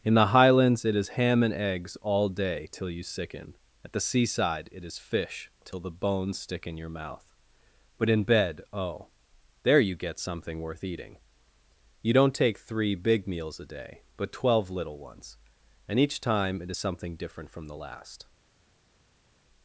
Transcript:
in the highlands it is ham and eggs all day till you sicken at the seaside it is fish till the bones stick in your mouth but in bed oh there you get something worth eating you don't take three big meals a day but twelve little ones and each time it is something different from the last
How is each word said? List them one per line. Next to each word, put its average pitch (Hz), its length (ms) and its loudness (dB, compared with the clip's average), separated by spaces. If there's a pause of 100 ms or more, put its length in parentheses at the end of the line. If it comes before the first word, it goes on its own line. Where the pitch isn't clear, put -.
in 110 120 4
the 110 120 6
highlands 127 560 8
it 110 120 0
is 101 140 0
ham 120 340 2
and 110 100 2
eggs 92 480 -4
all 104 260 2
day 90 440 -4
till 92 180 -6
you 85 140 -6
sicken - 520 -10 (300)
at - 80 -16
the 110 60 -2
seaside 98 720 0
it 87 120 -14
is 85 140 -12
fish - 540 -6 (120)
till - 160 -10
the 87 120 -6
bones 95 480 -2
stick - 260 -10
in 85 100 -8
your 80 140 -10
mouth 78 460 -12 (640)
but 110 100 2
in 107 140 4
bed 98 380 2 (120)
oh 90 360 -6 (520)
there 143 180 6
you 98 160 2
get 85 240 -8
something 82 400 -6
worth 80 240 -8
eating 82 340 -8 (840)
you 113 120 0
don't 135 200 6
take 123 240 0
three 107 380 -2
big 101 320 2
meals 82 320 -6
a 82 60 -12
day - 360 -14 (160)
but 101 140 -6
twelve 113 400 2
little 78 260 -6
ones - 400 -18 (500)
and 110 120 0
each 143 200 2
time 95 440 0
it 90 80 -8
is 90 80 -6
something 87 400 -6
different 82 340 -12
from 80 160 -14
the 76 100 -12
last 73 520 -16 (1400)